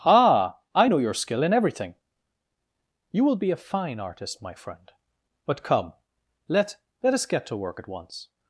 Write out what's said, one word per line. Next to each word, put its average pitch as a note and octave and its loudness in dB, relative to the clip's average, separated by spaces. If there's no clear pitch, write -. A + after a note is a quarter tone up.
Ah, E3 6
I A3+ 6
know F#3 4
your A2 0
skill A#2+ -2
in F3 0
everything. G#2+ -2
You A#3 2
will C#4+ 2
be F#3+ -2
a E3 -2
fine E3 -6
artist, F#2+ -10
my F#2 -12
friend! F2+ -16
But C#3+ -4
come, F#2+ -2
let G3+ -2
let B3+ 2
us C4 -4
get D3 -4
to A2+ -8
work F#2 -8
at - -16
once." F2+ -14